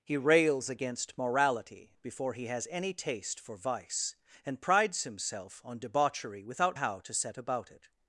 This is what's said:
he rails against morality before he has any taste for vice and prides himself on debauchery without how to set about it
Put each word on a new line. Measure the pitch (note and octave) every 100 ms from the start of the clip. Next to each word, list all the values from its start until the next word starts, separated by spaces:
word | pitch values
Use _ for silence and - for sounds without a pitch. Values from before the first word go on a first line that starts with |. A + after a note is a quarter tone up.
he | - C#3+
rails | C3+ E3 D#3+ C3+ B2
against | A#2+ B2+ B2 - -
morality | B2 C3 C#3+ A#2+ - F#2+ - _
before | B2 - C3
he | A#2 A#2+
has | B2 -
any | F3 F#3+
taste | F#3 D#3 A2+ - -
for | -
vice | G#2 B2+ A2+ - - - - _ -
and | - C3+
prides | - F#3+ G#3+ F3
himself | C#3 G2+ - G#2+ F#2+ -
on | B2 A#2+
debauchery | A#2+ C#3 C#3+ - A#2+ G2+
without | G#2 B2+ F3+
how | C#3 C3 F#2+
to | -
set | A2+ A#2+ A#2
about | B2 B2+ G2
it | C#2+ - _